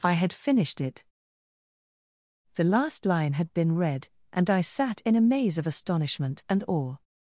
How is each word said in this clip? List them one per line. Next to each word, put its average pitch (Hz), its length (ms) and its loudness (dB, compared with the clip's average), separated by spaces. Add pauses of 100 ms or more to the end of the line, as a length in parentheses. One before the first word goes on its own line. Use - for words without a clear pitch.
I 175 100 4
had 175 200 0
finished 240 480 0
it; 131 220 -6 (1500)
the 165 100 0
last 247 400 0
line 160 300 0
had 165 180 -2
been 165 240 0
read, 151 320 -2 (240)
and 180 160 2
I 190 140 2
sat 262 400 -2
in 220 120 2
a 233 60 4
maze 226 380 2
of 156 80 -4
astonishment 147 800 -2
and 196 180 0
awe. 143 300 -2 (240)